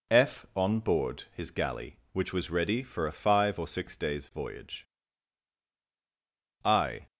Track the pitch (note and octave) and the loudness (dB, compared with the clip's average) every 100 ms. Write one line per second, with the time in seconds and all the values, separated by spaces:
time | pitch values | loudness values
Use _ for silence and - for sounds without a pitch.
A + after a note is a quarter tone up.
0 | _ A#2 C3+ - - G2 F#2+ A2 A2 E2 | _ 4 4 -2 -6 0 2 2 2 2
1 | B1+ C2 - - E2 - D2+ A#1 A#1 - | 2 -6 -14 -10 -8 -2 -4 -4 -10 -14
2 | _ F#2+ F2+ F#2 D#2+ E2+ E2+ A#2 C3 - | _ -4 -2 -2 0 0 0 -2 -4 -4
3 | D#2 - G#2+ G#2 G#2 G2 D#2+ - - - | -4 0 2 4 4 -2 -6 -6 -8 -4
4 | D#2 D2 - D#2 B1+ G1+ - - - _ | -4 -4 -6 -8 -8 -8 -12 -16 -16 _
5 | _ _ _ _ _ _ _ _ _ _ | _ _ _ _ _ _ _ _ _ _
6 | _ _ _ _ _ _ G2+ G#2+ C#2+ A1 | _ _ _ _ _ _ 2 2 2 -6
7 | - | -14